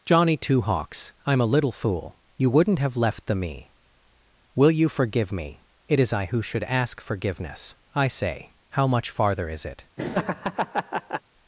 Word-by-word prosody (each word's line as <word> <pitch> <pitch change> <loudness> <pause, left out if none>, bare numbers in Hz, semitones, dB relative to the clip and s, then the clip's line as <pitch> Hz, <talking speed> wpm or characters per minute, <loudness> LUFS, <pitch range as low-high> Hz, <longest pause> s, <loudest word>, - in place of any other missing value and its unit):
Johnny 165 -1 +6
Two 135 -3 +2
Hawks, - - 0
I'm 140 -2 +4
a 120 - +4
little 140 +3 +3
fool! - - -4 0.2
You 130 - +3
wouldn't 170 - +5
have 135 -2 -1
left 115 -2 0
the 110 - +1
me. 85 -7 -7 0.8
Will 145 +5 +8
you 160 0 +4
forgive 115 - -1
me?" 80 -7 -8 0.2
"It 150 - +4
is 125 -5 +4
I 100 -2 -1
who 120 +2 -1
should 110 +1 -3
ask 125 +1 0
forgiveness. 100 -4 -4 0.2
I 140 -2 +3
say, 125 - -1 0.2
how 135 -1 +2
much 120 -2 +1
farther 100 -6 0
is 80 -1 -4
it?" - - -11
125 Hz, 160 wpm, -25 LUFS, 105-140 Hz, 0.8 s, Will